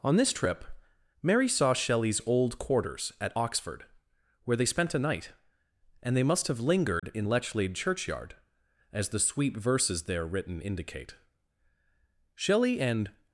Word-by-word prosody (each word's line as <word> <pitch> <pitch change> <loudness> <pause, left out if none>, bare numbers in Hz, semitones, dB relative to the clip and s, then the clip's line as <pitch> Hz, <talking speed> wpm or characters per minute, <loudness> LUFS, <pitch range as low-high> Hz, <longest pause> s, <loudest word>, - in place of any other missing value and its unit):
On 140 +4 +4
this 255 +4 +5
trip - - -2 0.6
Mary 260 +2 +4
saw 145 - +4
Shelley's 115 -4 +1
old 125 0 +2
quarters - - -2
at - - -4
Oxford, 115 0 -3 0.6
where 120 - +2
they 125 +1 +1
spent 170 +6 +1
a - - +2
night, - - -2 0.7
and 125 +1 -1
they 130 - +4
must 175 +6 +3
have 140 -8 -3
lingered 160 - +1
in 110 -1 -3
Lechlade 110 -4 -1
Churchyard, 185 - -4 0.6
as 105 -1 -2
the 105 0 -4
sweet 135 +5 +2
verses 110 -7 +2
there 85 -2 -3
written 90 -1 -6
indicate. 95 -1 -9 1.2
Shelley 240 +5 +2
and 110 -4 -1
120 Hz, 145 wpm, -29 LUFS, 105-150 Hz, 1.2 s, this